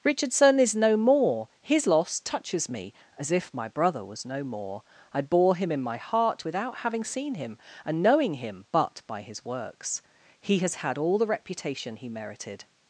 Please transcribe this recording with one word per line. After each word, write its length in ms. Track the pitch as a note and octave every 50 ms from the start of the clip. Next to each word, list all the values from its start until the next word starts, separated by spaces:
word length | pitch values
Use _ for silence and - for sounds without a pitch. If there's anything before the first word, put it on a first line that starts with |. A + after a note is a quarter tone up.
| _
"Richardson 560 | D4 D4 - D4 B3+ - - C#4 C#4 C4+ C4+
is 160 | B3+ A3 G#3+
no 220 | G#3+ A3 A3 G#3+
more! 520 | G#3+ A3 B3 C#4 D4 B3+ E3 B2 A2+ A2 _ _ _
His 240 | _ - D4 D#4+ -
loss 340 | G3 E3 D#3 F3 - - -
touches 460 | _ - - - - - - E3+ -
me, 240 | - B2 A2 F2+ G2+ _ - - _ _ -
as 120 | C#3+ C3+
if 220 | E3+ F3+ - - -
my 140 | B2+ A2+
brother 360 | A2 _ D3 E3 F#3 D#3+ A#2+ G2
was 220 | F#2+ G#2+ - -
no 180 | B2 C3 C#3 C#3+
more. 380 | C3 A#2 G#2 G2+ F#2+ G2 G#2 _ _ _ - - _ -
I 80 | C#3
bore 340 | C#3 C3+ F3 F3 F3+ F#3 F#3
him 160 | E3+ G3 E3+
in 100 | D#3 C#3
my 160 | B2+ A#2+ A2+
heart 500 | D3 - - - A3+ A#3 A3+ - - -
without 320 | D#3+ D#3+ F#3 A3+ B3+ -
having 260 | - - A#3+ A3 A3+ A3+
seen 320 | - - C4 C#4+ D4 B3+
him, 220 | E3 B2+ A#2 A2 _ - - - - -
and 160 | D#3 D#3 E3
knowing 340 | F3+ G#3+ C4+ D#4 D4 G3+ D3+
him 320 | B2 B2 A2 G2 F#2 G2+ _
but 280 | - E3 C#3+ - _ - _
by 160 | - A2+ G#2
his 200 | G#2 A#2 G#2+ -
works. 600 | _ A#2 B2 B2+ A2 G2+ - _ - - - - _ _ _ _ _ _ _ _
He 200 | - - G3+ F3+
has 180 | F#3 F3 -
had 220 | - - D3 C#3 D3
all 180 | D3+ E3+ F#3+
the 100 | G#3 A3+
reputation 720 | G#3 F#3 - _ - F3 - - D#3 C3+ - - B2 A2
he 140 | A2+ B2+ A#2+
merited. 560 | A2+ A2 G#2+ G#2+ G#2+ - - A2+ G2+ G2+ - _ _ _ _